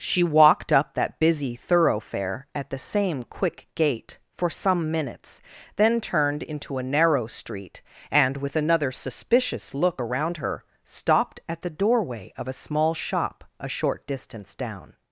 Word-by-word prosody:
She 180 - +2
walked 155 -2 +6
up 135 - +3
that - - -3
busy 150 -6 +2
thoroughfare 120 - 0
at 140 - -5
the 135 - -5
same 180 -2 +3
quick 175 +8 -5
gait 145 -8 -1 0.2
for 175 -1 -1
some 175 -3 +1
minutes, 155 -6 -4 0.3
then 225 +3 +4
turned 150 -7 0
into 150 -3 -6
a 130 - -3
narrow 145 -3 +2
street 100 -4 -5 0.3
and, 140 -2 +3
with 140 +2 -6
another 155 -3 +2
suspicious 230 - +1
look 155 -1 0
around 140 +8 -2
her, - - -5 0.2
stopped - - +2
at 165 +1 -6
the 175 - -4
doorway 180 - -1
of - - -7
a 130 - -4
small 155 +4 +1
shop - - -3 0.2
a - - -7
short - - -2
distance 125 -7 -4
down. 110 -7 -8
150 Hz, 155 wpm, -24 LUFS, 130-165 Hz, 0.3 s, walked